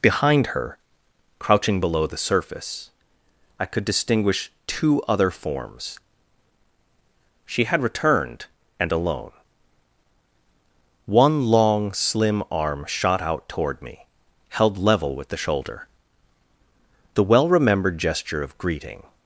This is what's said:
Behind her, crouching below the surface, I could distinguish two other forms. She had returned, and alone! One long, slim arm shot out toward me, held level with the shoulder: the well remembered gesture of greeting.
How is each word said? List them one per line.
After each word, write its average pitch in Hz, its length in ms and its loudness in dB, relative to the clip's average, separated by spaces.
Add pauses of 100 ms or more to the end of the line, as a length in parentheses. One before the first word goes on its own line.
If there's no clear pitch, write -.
Behind 143 460 2
her, - 320 -6 (580)
crouching 104 420 2
below 80 280 0
the 85 100 -10
surface, - 720 -4 (680)
I 95 60 -2
could 104 200 -6
distinguish 104 640 0 (140)
two 151 420 0
other 98 220 2
forms. 62 720 -8 (1500)
She - 200 -2
had 160 160 -2
returned, 104 680 -2 (320)
and 87 120 0
alone! 82 400 -2 (1700)
One 135 400 4
long, 107 480 2
slim 107 560 -2
arm 73 380 -4
shot 95 340 0
out 80 260 -4
toward 73 340 -4
me, - 260 -16 (420)
held 107 300 0
level 87 360 2
with 69 140 -10
the 85 80 -6
shoulder: 69 500 -6 (1300)
the 104 100 4
well 117 240 6
remembered 101 500 4
gesture 80 440 -4
of 71 160 -10
greeting. 71 460 -6 (220)